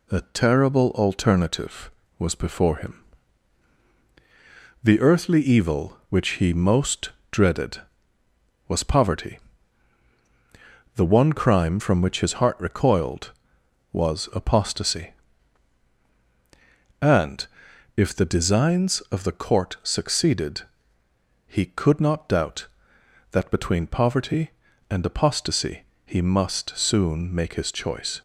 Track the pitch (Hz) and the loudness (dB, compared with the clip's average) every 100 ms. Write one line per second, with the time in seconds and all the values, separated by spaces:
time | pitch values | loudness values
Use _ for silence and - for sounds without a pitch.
0 | _ 92 - - 120 127 135 135 127 - | _ -6 -4 0 2 4 4 2 0 2
1 | 101 95 117 95 82 - - - - _ | 0 2 2 2 0 -4 -10 -12 -20 _
2 | _ _ 82 - 87 - 87 78 - - | _ _ -6 -4 -6 0 0 0 -8 -14
3 | _ _ _ _ _ _ _ _ _ _ | _ _ _ _ _ _ _ _ _ _
4 | _ _ _ _ _ - - _ 113 107 | _ _ _ _ _ -20 -20 _ 4 6
5 | 131 170 - 160 131 120 85 73 78 - | 6 4 2 2 4 4 4 -2 -6 -14
6 | _ 92 - - 92 85 90 120 143 - | _ -2 -2 0 0 2 2 2 0 -6
7 | - _ _ - 95 78 65 - - _ | -10 _ _ 2 2 2 -6 -10 -20 _
8 | _ _ _ _ _ _ _ 92 - 143 | _ _ _ _ _ _ _ -6 0 2
9 | 101 80 - - _ _ _ _ _ _ | 2 -2 -8 -16 _ _ _ _ _ _
10 | _ _ _ _ _ - - - _ - | _ _ _ _ _ -20 -20 -20 _ -2
11 | 85 110 151 151 - 98 82 95 - 92 | 4 4 4 2 2 2 2 -2 0 0
12 | 90 - 92 - 123 - 87 - 135 95 | 0 -2 -4 0 -2 -2 -8 0 2 2
13 | 65 - - _ _ _ _ _ _ 90 | -2 -8 -16 _ _ _ _ _ _ -2
14 | 82 78 - - - 110 98 - - 82 | -2 -2 -6 -6 0 0 0 -6 -6 -6
15 | 82 _ _ _ _ _ _ _ _ _ | -12 _ _ _ _ _ _ _ _ _
16 | _ _ _ _ _ _ _ _ _ _ | _ _ _ _ _ _ _ _ _ _
17 | 143 123 73 71 - - - - _ - | 4 4 2 -8 -16 -18 -20 -20 _ 0
18 | 98 - 92 90 82 104 151 180 185 - | 0 0 0 0 2 2 2 0 0 -4
19 | - 95 95 - - 107 90 - - - | -6 -4 -4 -6 0 0 0 -10 -6 -6
20 | - - 170 98 76 - - _ _ _ | -4 0 0 0 -4 -10 -16 _ _ _
21 | _ _ _ _ _ - 92 - 147 147 | _ _ _ _ _ -4 -4 0 0 2
22 | 151 151 - 90 76 - - _ _ _ | 0 -2 -2 -2 -2 -8 -16 _ _ _
23 | _ _ _ 95 - - - 87 80 - | _ _ _ -4 -2 -4 -2 -2 -2 0
24 | 120 131 - 151 160 _ _ _ _ 95 | 0 0 -4 -4 -4 _ _ _ _ -4
25 | 95 - 151 - - - - - _ _ | -4 0 0 0 -6 -4 -6 -10 _ _
26 | _ 92 87 95 90 - - - - 107 | _ -2 2 2 0 -6 -10 -6 0 2
27 | 90 78 87 87 82 - - - - 67 | 0 -2 -4 -4 -4 -6 -8 -8 -8 -8
28 | - - | -10 -10